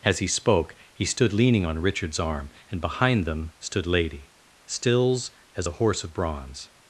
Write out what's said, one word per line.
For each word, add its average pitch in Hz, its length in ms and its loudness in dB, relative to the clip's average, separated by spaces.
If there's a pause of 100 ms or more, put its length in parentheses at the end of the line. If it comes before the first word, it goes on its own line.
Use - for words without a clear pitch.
As 101 160 4
he 95 80 0
spoke, 87 480 2 (180)
he 104 120 -4
stood 110 280 0
leaning 110 320 4
on 80 140 -2
Richard's 87 400 -2
arm, 78 300 -4 (200)
and 90 100 -6
behind 101 460 2
them 80 340 -4
stood - 260 -4
Lady, 85 440 0 (360)
stills 123 640 0 (260)
as 87 120 -4
a 85 60 -2
horse 104 320 0
of 82 100 -12
bronze. 71 580 -6 (200)